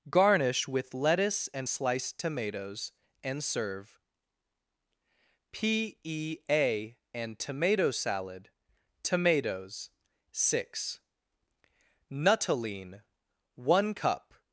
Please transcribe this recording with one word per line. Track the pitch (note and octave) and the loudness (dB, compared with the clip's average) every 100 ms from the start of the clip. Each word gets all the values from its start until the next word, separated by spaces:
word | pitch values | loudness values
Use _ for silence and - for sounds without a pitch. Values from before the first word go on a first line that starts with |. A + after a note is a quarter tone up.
| C#3+ | 4
Garnish | F3 G3 G3 C3 B2 - | 6 8 6 4 2 0
with | C3 - | -2 -2
lettuce | C3 D3 F3 G3+ G3+ - | 0 2 4 2 -2 -6
and | C3+ C3 | -6 -6
sliced | - C3 B2+ - - | -2 0 0 -4 -6
tomatoes, | E3 C#3+ G#2+ G2+ G2 G2+ - _ _ _ | -4 -2 -4 -4 -8 -8 -10 _ _ _
and | C3+ C#3+ | -6 -4
serve. | - C3 G#2+ G2 G2+ _ _ _ _ _ _ _ _ _ _ _ _ _ _ _ _ | -4 -2 -4 -6 -12 _ _ _ _ _ _ _ _ _ _ _ _ _ _ _ _
P | - A3 A3 A3 - | -2 0 2 0 -8
E | D#3+ D#3 D#3 D#3+ - | -8 -6 -6 -6 0
A | D3+ C3+ A2 A2 A#2+ _ | 2 4 2 -4 -14 _
AND | A#2+ A2+ A2 | -8 -8 -6
TOMATO | - C#3 F3 G3+ D#3+ | -8 -2 2 4 2
SALAD | - A#2+ G2 F#2+ F#2 - _ _ _ _ _ | 0 -4 -4 -6 -12 -18 _ _ _ _ _
Tomatoes, | - F3+ F3 D#3 A#2 F#2+ F#2+ - - _ _ _ _ | -2 2 4 2 0 -6 -8 -14 -16 _ _ _ _
six. | - - C3 - - - - _ _ _ _ _ _ _ _ _ _ _ | -4 0 0 -4 -10 -10 -12 _ _ _ _ _ _ _ _ _ _ _
Nuttolene, | C#3 E3 A3 - C3+ A2+ G2 F#2 G2 _ _ _ _ _ - | 2 4 4 2 0 -2 -6 -10 -16 _ _ _ _ _ -6
one | B2+ F3+ G#3 | 4 4 4
cup. | G#3 C3+ E2 _ _ _ | 0 -2 -2 _ _ _